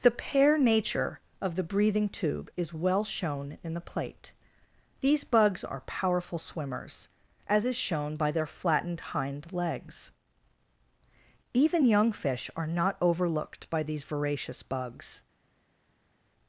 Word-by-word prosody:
The 245 - +8
pair 280 +5 +4
nature 225 -6 +3 0.2
of 185 -4 -2
the 185 - 0
breathing 210 +3 +2
tube 165 -8 -3
is 175 -1 -3
well 185 +5 +2
shown 145 -8 -3
in 165 -1 -5
the 170 - -4
plate. - - -7 0.7
These 285 +2 +4
bugs 210 -5 +4
are 135 - -7
powerful 180 -2 -1
swimmers, 140 -5 -5 0.4
as 210 +3 +3
is 255 - 0
shown 155 -9 +1
by 150 -1 +1
their 155 0 0
flattened 170 +1 0
hind 145 +6 -5
legs. 175 -2 -3 1.4
Even 305 +4 +5
young 220 -1 +5
fish 130 -9 -2
are 165 -1 -3
not 170 +4 +1
overlooked 170 -3 0
by 160 -1 0
these 150 -1 -4
voracious 145 -4 -2
bugs. 130 -2 -5
175 Hz, 130 wpm, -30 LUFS, 150-210 Hz, 1.4 s, The